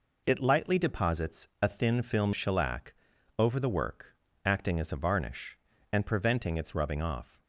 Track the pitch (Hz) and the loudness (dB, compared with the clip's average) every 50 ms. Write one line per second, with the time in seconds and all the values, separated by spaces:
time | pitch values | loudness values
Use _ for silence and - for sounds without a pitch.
0 | _ _ _ _ _ - 131 - 135 127 139 160 - - 180 185 180 156 - - | _ _ _ _ _ 0 0 2 4 4 4 2 2 0 0 2 2 0 0 0
1 | 104 85 82 80 80 80 - - - _ _ _ - 101 - - 123 113 117 123 | 0 0 2 0 -2 -4 -6 -10 -14 _ _ _ 0 0 0 0 0 2 2 2
2 | 117 - - 107 104 104 101 - - 104 95 92 76 64 62 67 - - _ _ | 0 0 0 0 2 2 0 0 0 0 0 0 0 0 -4 -8 -10 -14 _ _
3 | _ _ _ _ _ _ _ - 110 120 117 135 135 127 98 82 60 - - _ | _ _ _ _ _ _ _ 2 2 2 2 0 -2 0 0 0 -2 -2 -6 _
4 | - - _ _ _ _ _ _ _ 98 98 - - 90 87 82 80 - - 69 | -20 -20 _ _ _ _ _ _ _ 0 0 0 0 -2 -2 0 -2 -4 -4 -2
5 | 76 87 101 95 67 57 - - - - - _ _ _ _ _ _ _ - 104 | -2 0 0 0 -2 -4 -10 -12 -12 -14 -16 _ _ _ _ _ _ _ -2 -2
6 | 101 - 113 101 95 117 123 123 - 90 80 80 78 - - 80 76 71 76 73 | 0 0 -2 0 2 0 0 0 0 -2 -2 -2 -4 -4 -2 -2 0 0 0 -2
7 | 80 82 71 60 58 - - _ _ | -2 -2 -4 -6 -8 -14 -20 _ _